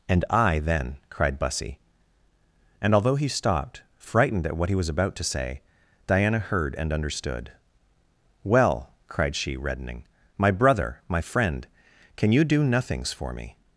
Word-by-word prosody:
"And 90 -2 +3
I, 105 -8 +4
then" 75 -4 -2
cried 70 -1 -1
Bussy; - - -4 1.0
and, 105 +1 +3
although 125 +6 +4
he 145 0 0
stopped, - - -2 0.2
frightened 80 - +1
at 80 -1 -4
what 85 +3 -2
he 100 - +1
was 90 -3 -1
about 80 - -1
to - - -7
say, 65 +1 -3 0.4
Diana 105 +4 +3
heard 80 - -2
and 80 -1 -4
understood. 75 -5 -5 0.9
"Well!" - - +3 0.2
cried - - -2
she, 70 - -3
reddening, 65 -3 -8 0.3
"my 100 0 +5
brother, 130 +8 +3
my 85 0 -1
friend, 65 -5 -1 0.5
can 105 0 +2
you 145 +7 +6
do 150 -1 +3
nothings 120 - 0
for 70 -2 -8
me?" - - -13
80 Hz, 155 wpm, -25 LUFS, 65-105 Hz, 1.0 s, you